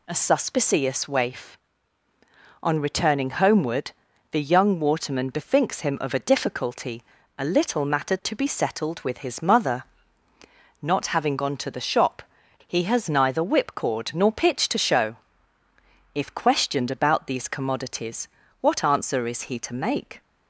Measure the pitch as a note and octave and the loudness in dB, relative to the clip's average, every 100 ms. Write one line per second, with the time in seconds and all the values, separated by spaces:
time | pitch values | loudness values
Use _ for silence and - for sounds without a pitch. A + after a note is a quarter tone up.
0 | - E3+ - D#3 - B3+ - E3+ C3 C3 | -6 -6 2 2 2 -2 2 2 2 -2
1 | - C#3 B2 - - - _ _ _ _ | -2 0 -2 -6 -18 -20 _ _ _ _
2 | _ _ _ _ - _ E3 D#3+ C#3+ - | _ _ _ _ -20 _ -2 0 -2 0
3 | D#3+ D3 C3 - F#3+ A3 C3 B2 - _ | 2 2 -2 2 6 6 4 -2 -6 _
4 | _ _ _ D#3 C#3+ F3+ G3+ F3+ D3 D#3 | _ _ _ -4 4 4 6 2 2 0
5 | - C3 C3 D3 - C#4 A3 - D3+ C#3 | 0 -2 -2 -6 2 2 2 -2 -4 -2
6 | C3 C3+ - C4+ G3+ - B2 - C3 A#2 | -2 -4 2 2 2 -4 -6 -6 -10 -10
7 | _ _ _ - C#3+ G#3+ E4+ D#3 C#3+ D3 | _ _ _ -6 0 0 0 -2 -2 -2
8 | - F#3+ - G#3+ - - C#3 - D#3 E3+ | -2 -2 -2 -4 -4 -2 -2 -2 -6 -4
9 | C3 B2+ C3 - E3 A#3 D#3 B2 - _ | -6 -6 -8 -4 4 4 4 -4 -6 _
10 | _ _ _ _ - _ _ _ D3 F#3 | _ _ _ _ -20 _ _ _ 0 0
11 | - E3 D3 C#3 C#3 C#3 C#3 B2+ - B3 | 2 0 0 -2 -2 -4 -6 -6 0 2
12 | F#3 - - _ _ _ _ F3 F3 A#3+ | 2 0 -20 _ _ _ _ -2 0 0
13 | F#3 D3 C3 C3 F3+ D4 - - C3+ A2 | 2 2 2 2 2 0 0 -4 -2 -2
14 | - D#3+ G#3 - E4+ C4 - G#3+ - C#3 | -6 2 2 4 0 2 -2 -2 2 2
15 | A2 A2+ _ _ _ _ _ _ _ _ | 2 -4 _ _ _ _ _ _ _ _
16 | _ D3 C#3 - A#3+ C#4 - C#3+ B2 C3+ | _ -6 -6 0 2 2 0 -2 -2 0
17 | D3 D3+ - B2+ - - C3+ C3 C3 - | 2 2 0 -6 -6 -6 -4 -4 -6 -8
18 | A2+ - - _ _ _ C#4 - D3+ C#3 | -8 -10 -14 _ _ _ 0 2 0 0
19 | - C3+ A#2 A#2+ - A#2+ - B2 E3+ D4 | 0 -2 -2 -6 -8 -8 -6 -6 -4 -4
20 | - - _ _ | -8 -20 _ _